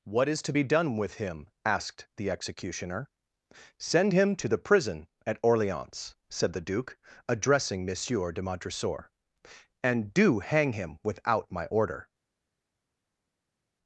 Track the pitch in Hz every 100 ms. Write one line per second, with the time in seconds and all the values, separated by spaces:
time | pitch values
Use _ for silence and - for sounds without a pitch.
0 | - 110 139 151 - 147 131 151 165 110
1 | 101 - 98 80 73 _ 110 98 - -
2 | - - 98 87 - - - - 90 92
3 | 143 _ _ _ _ - - _ - 160
4 | 208 175 196 196 117 104 - 208 113 80
5 | 80 _ - 110 117 117 101 80 - -
6 | - _ _ - 104 90 85 98 127 -
7 | - - - 117 131 139 - 95 90 -
8 | - 117 87 85 92 90 92 - 104 78
9 | - _ _ _ - - _ _ 127 120
10 | 104 175 208 110 - 151 147 101 85 76
11 | 107 98 - 110 - 87 82 107 107 -
12 | - _ _ _ _ _ _ _ _ _
13 | _ _ _ _ _ _ _ _